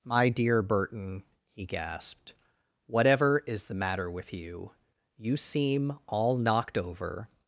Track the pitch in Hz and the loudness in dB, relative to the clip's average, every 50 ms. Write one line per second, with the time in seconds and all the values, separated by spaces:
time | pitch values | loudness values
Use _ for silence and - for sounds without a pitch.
0 | _ 127 117 120 123 127 117 123 117 117 117 113 101 101 110 98 98 - 113 110 | _ 2 4 4 4 4 4 2 2 4 4 2 2 2 2 0 0 -2 -6 -10
1 | 95 95 92 92 - _ _ _ _ _ _ 107 98 87 95 85 80 82 85 80 | -8 -8 -8 -10 -12 _ _ _ _ _ _ -12 -8 -6 -6 -6 -6 -6 -6 -6
2 | - - - _ _ - - _ _ _ _ _ _ _ _ _ _ - 117 113 | -8 -8 -8 _ _ -20 -20 _ _ _ _ _ _ _ _ _ _ -2 2 4
3 | 117 131 139 135 143 143 143 147 - - 117 101 - - 95 95 98 92 95 95 | 6 6 6 6 4 2 2 2 0 -4 -8 -8 -6 -8 -6 -4 -2 -2 -2 -2
4 | 92 87 87 90 - - - 90 82 85 87 87 92 - _ _ _ _ _ _ | -4 -4 -6 -8 -8 -8 -10 -10 -10 -10 -10 -10 -12 -14 _ _ _ _ _ _
5 | _ _ _ - 107 113 131 - - - - 151 143 139 139 139 139 143 143 - | _ _ _ -8 -2 -2 -2 -2 -2 -2 0 0 2 2 2 2 0 -2 -4 -8
6 | _ - 110 107 110 120 127 123 117 113 110 113 113 - - 110 87 90 87 - | _ -4 -2 2 2 2 2 2 2 2 2 2 0 0 -4 -4 -4 -4 -6 -6
7 | 90 87 87 92 110 - _ _ _ | -8 -6 -6 -8 -12 -14 _ _ _